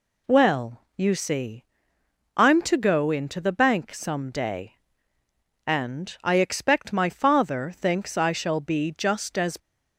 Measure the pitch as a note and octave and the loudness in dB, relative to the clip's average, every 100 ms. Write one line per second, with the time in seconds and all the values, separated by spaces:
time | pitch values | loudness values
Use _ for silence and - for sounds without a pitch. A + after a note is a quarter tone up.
0 | _ _ - C4 B3 C#3 A#2+ A#2+ _ - | _ _ 4 6 6 2 -4 -12 _ -2
1 | F#3+ F#3 - C#3+ A#2+ A#2 _ _ _ _ | -2 -2 -4 -4 -6 -12 _ _ _ _
2 | _ _ _ - A#3 D#4+ - D#4 G#3 D#3+ | _ _ _ 2 4 4 2 0 2 2
3 | D3 D3+ C#3+ F#3 F3+ F#3 B3 G#3+ - - | 2 -2 -4 -4 -4 2 2 2 -4 -10
4 | - C#3+ C3 C#3 A#2 F#2+ G2+ _ _ _ | -6 -6 -4 -4 -4 -6 -10 _ _ _
5 | _ _ _ _ _ _ - D#3 B2 C3 | _ _ _ _ _ _ -4 -2 -4 -8
6 | F#3 - - F#3 F#3 - - D4 - G3+ | -12 -6 0 2 2 -2 0 0 0 -2
7 | F3+ - C#4 D4 F#3+ C3 C3+ - F#3 F3+ | -2 0 2 2 2 -4 -6 -4 -2 -2
8 | - - E3 E3 F3+ D#3 D3 D#3 D#3 D#3+ | -4 -2 -2 0 -2 -4 -2 -2 -2 -2
9 | G3+ G#3+ - G3 F3 - _ _ _ | -2 -2 -4 -4 -4 -6 _ _ _